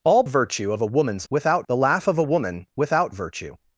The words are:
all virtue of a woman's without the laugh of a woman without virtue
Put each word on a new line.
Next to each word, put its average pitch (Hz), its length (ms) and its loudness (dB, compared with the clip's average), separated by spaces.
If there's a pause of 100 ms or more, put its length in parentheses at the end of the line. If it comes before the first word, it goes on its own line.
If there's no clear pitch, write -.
all 214 200 6
virtue 120 480 0
of 107 100 -2
a 113 60 0
woman's 117 440 -2
without 156 360 0
the 123 80 0
laugh 135 320 2
of 180 100 0
a 165 60 2
woman 92 440 -2 (100)
without 147 360 0
virtue 87 440 -10 (200)